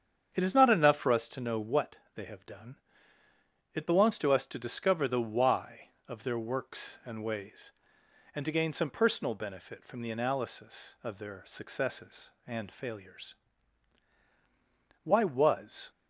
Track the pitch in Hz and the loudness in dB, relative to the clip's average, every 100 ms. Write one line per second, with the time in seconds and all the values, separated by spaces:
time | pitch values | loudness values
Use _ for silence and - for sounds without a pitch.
0 | _ _ _ - 185 262 254 196 147 143 | _ _ _ -2 2 6 6 8 6 6
1 | 135 117 - - 120 113 107 143 - - | 2 2 0 -6 -4 -4 0 0 -2 -12
2 | _ - 101 98 - 101 113 135 _ _ | _ -14 -12 -14 -14 -16 -16 -18 _ _
3 | _ _ _ _ _ _ _ - 151 170 | _ _ _ _ _ _ _ -8 2 4
4 | 220 - 147 135 - 123 117 - 190 175 | 4 4 4 4 2 -6 -6 -2 0 2
5 | 135 123 113 110 127 104 - - - _ | 2 0 0 4 4 4 -2 -20 -20 _
6 | - 113 127 117 113 131 - - - - | -14 -8 -4 -4 -4 -6 -6 -10 -10 -12
7 | 123 110 110 107 98 - - _ _ _ | -10 -6 -4 -4 -6 -16 -18 _ _ _
8 | _ _ _ 151 143 156 160 151 151 - | _ _ _ -6 -2 -2 -2 -2 -4 2
9 | 226 - 135 104 104 92 - - - 123 | 2 2 -4 -4 -8 -10 -14 -18 -14 -8
10 | 117 113 123 135 113 - 113 - - - | -6 -2 -2 -2 -4 -8 -12 -14 -14 -10
11 | 120 101 104 98 - - - - 131 - | -10 -8 -12 -12 -14 -14 -10 -2 -2 -4
12 | 101 - - _ - 117 98 - 127 110 | -10 -16 -18 _ -8 -8 -8 -8 -8 -8
13 | 92 - - - _ _ _ _ _ _ | -14 -18 -18 -20 _ _ _ _ _ _
14 | _ _ _ _ _ _ _ _ _ _ | _ _ _ _ _ _ _ _ _ _
15 | 160 208 202 127 151 117 - - - _ | 2 4 4 4 4 4 -4 -10 -10 _